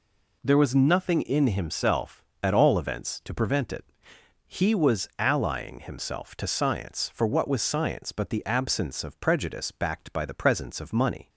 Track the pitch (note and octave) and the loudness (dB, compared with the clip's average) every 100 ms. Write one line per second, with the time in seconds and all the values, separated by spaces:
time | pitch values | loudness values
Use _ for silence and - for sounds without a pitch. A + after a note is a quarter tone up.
0 | _ _ _ _ B2 C#3+ C#3 C3+ C#3 F3+ | _ _ _ _ 4 4 6 6 6 4
1 | - E3+ - D3 C3+ G2+ E2 - A#2 D2+ | 2 0 2 2 2 2 -2 0 0 0
2 | A#1 - _ _ G2 G2+ C#3+ G2 - A#1 | -2 -16 _ _ 0 4 4 4 -2 -6
3 | - - - F2+ G#2 C#3+ C3 - _ _ | -8 -12 -10 -2 0 0 -2 -8 _ _
4 | - - _ _ _ - G3 A3 D3+ G#2 | -20 -20 _ _ _ 0 2 4 4 4
5 | - - A2+ C#3+ F#2 C2 G#1+ B1 - C#2+ | -4 -2 0 0 0 -4 -8 -12 -12 -10
6 | - - - - - - C#3 E2+ - - | -8 -8 -10 -8 -6 -2 -2 -2 -6 -10
7 | - - A2+ D3 - C3 - D3+ C#3 B1+ | -10 -2 0 0 0 -2 -2 -2 -2 -4
8 | - - G2+ A2 - A#2+ C3 - D#2+ - | -8 -6 -4 -4 -2 -2 -2 -4 -4 -6
9 | D2 - - E3 F2 G#1+ - _ E2+ D#2+ | -10 -4 0 0 -2 -6 -10 _ -4 -4
10 | - D#2+ D#2 - C#3 A#2+ C2+ - D2 A2+ | -8 -6 -6 0 0 0 -4 -10 -4 -2
11 | C3 - - | -2 -4 -14